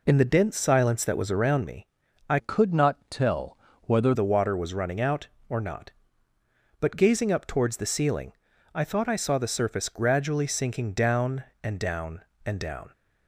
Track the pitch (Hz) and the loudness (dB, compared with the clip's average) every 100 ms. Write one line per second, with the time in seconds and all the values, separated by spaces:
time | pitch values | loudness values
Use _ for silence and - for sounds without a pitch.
0 | - 143 127 160 214 - - 131 123 117 | 4 4 6 4 2 0 2 4 4 0
1 | - 80 101 95 120 143 85 62 - _ | -2 -2 0 0 2 0 -2 -10 -18 _
2 | _ _ - 143 - - 220 160 143 - | _ _ -4 -4 -2 0 2 4 2 2
3 | _ - 127 78 65 - _ _ - 113 | _ 0 0 0 -6 -16 _ _ 0 2
4 | 127 127 101 104 101 95 85 92 90 90 | 4 2 2 2 2 -2 -4 -4 -4 -2
5 | 131 147 - _ - 117 101 73 - _ | -2 -4 -8 _ -6 -6 -6 -10 -16 _
6 | _ _ _ _ _ _ _ _ 151 170 | _ _ _ _ _ _ _ _ -4 2
7 | 196 233 220 170 - 139 120 - 104 - | 2 4 0 -2 -2 0 0 -2 -6 -2
8 | 147 82 64 _ _ _ _ - 151 202 | -2 -2 -8 _ _ _ _ -8 -4 -2
9 | 226 220 - 135 120 - 117 98 - - | -2 -2 0 0 0 -2 -2 -2 -6 -2
10 | 117 139 143 147 143 - 131 117 113 98 | 0 2 0 -2 -2 -2 -4 -4 -4 0
11 | 117 120 123 135 - _ 113 98 90 85 | 2 2 -2 -6 -12 _ -8 -4 -4 -4
12 | 82 82 _ _ - 101 85 65 - _ | -8 -12 _ _ -8 -6 -6 -8 -14 _
13 | _ _ | _ _